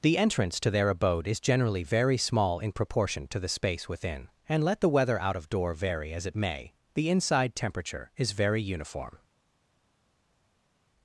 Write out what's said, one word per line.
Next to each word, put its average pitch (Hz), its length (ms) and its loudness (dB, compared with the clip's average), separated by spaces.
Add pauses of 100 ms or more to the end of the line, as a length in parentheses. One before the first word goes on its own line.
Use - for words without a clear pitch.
The 156 140 4
entrance 156 440 0
to 110 100 2
their 101 180 4
abode 87 380 2
is 107 120 -2
generally 120 440 2
very 120 340 2
small 98 420 2
in 107 120 -2
proportion 95 560 -2
to - 120 -6
the 92 80 -4
space 90 400 -2
within; 82 420 -6 (200)
and 156 140 2
let 185 180 0
the 185 80 4
weather 127 300 4
out 95 160 0
of 85 140 -8
door 87 260 0
vary 80 360 -4
as 85 140 -6
it 95 100 -6
may, 85 380 -4 (220)
the 156 140 0
inside 147 460 2
temperature - 640 -6
is 131 140 0
very 104 300 0
uniform. 78 580 -8 (1900)